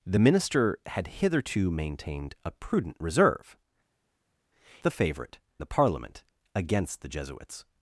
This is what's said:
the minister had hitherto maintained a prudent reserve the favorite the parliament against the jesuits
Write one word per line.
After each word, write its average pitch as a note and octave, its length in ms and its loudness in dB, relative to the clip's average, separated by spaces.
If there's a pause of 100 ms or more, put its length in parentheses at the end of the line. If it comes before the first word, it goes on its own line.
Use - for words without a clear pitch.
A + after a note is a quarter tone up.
the G2 140 2
minister B2+ 680 4
had - 320 -8
hitherto C3 520 0
maintained D2+ 640 -6 (100)
a - 60 -6
prudent - 500 -4
reserve C3 560 2 (1200)
the E3+ 120 0
favorite - 480 -4 (220)
the C#2+ 60 -10
parliament D#2+ 580 0 (320)
against G2+ 460 -2
the C#2 80 -12
jesuits C#2 560 -10 (160)